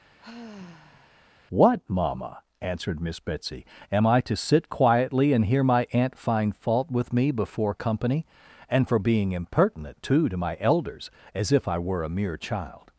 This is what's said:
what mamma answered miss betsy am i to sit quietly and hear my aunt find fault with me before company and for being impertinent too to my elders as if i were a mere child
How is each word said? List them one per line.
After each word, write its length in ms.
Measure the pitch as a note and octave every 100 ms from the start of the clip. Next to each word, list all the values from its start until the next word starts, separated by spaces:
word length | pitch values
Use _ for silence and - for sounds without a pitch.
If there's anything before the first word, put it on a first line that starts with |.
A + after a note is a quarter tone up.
| _ _ A3+ A#3 A#3 G3+ F3+ D#3+ D#3 - _ _ _ _ _
what 300 | F#2+ G#3+ B3 -
mamma 560 | F#2 D#2+ B1+ A#1 - _ _
answered 380 | F#2 F2 - D#2
miss 180 | E2 E2
betsy 480 | - D#2 - - - - -
am 160 | G2+ A2
i 140 | B2
to 160 | - G#2+
sit 340 | - D#3 -
quietly 640 | - B2+ A#2 B2+ C3 D3
and 140 | B2+ G2+
hear 180 | C3+
my 240 | C3+ B2 A#2+
aunt 240 | A#2+ B2+ -
find 380 | - A2 G#2+
fault 380 | - - A#2 D#3+
with 200 | B2 A#2+
me 200 | A#2+ C#3
before 420 | B2 G2+ - G#2+
company 500 | G2+ A#2 A2 A#2+ D3 - _ - - -
and 200 | C3 B2+
for 120 | A#2
being 320 | G2 A2 G2
impertinent 680 | F2 F2 - G3+ E2 D2+ -
too 280 | - C#3+ D3
to 100 | F2+
my 200 | F2 D#2+
elders 500 | G#2 E3 A#2+ - - _ -
as 180 | - G#2
if 160 | C#3 -
i 120 | F2
were 240 | F2 F#2
a 60 | D#2+
mere 280 | F2 G2+ D#2
child 460 | - G#2+ D#2+ - -